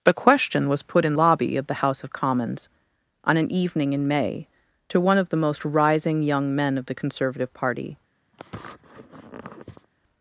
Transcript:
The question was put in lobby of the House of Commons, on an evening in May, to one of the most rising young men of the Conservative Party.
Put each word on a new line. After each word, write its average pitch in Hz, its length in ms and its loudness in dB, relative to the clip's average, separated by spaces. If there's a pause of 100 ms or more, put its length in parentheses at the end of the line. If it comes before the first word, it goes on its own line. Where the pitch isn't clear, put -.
The 180 100 6
question 175 540 4
was 139 140 0
put 170 240 0
in 151 120 0
lobby 160 380 2
of 135 120 -4
the 139 140 -4
House 135 220 0
of 139 80 -14
Commons, 127 560 -2 (560)
on 156 140 2
an 160 120 0
evening 165 440 0
in 139 140 -2
May, 143 420 -2 (400)
to 185 100 0
one 190 180 4
of 185 120 0
the 165 80 0
most 151 260 0
rising 156 600 2
young 139 300 0
men 139 240 0
of 127 100 -6
the 131 80 -6
Conservative 135 580 -4
Party. 127 440 -6 (2250)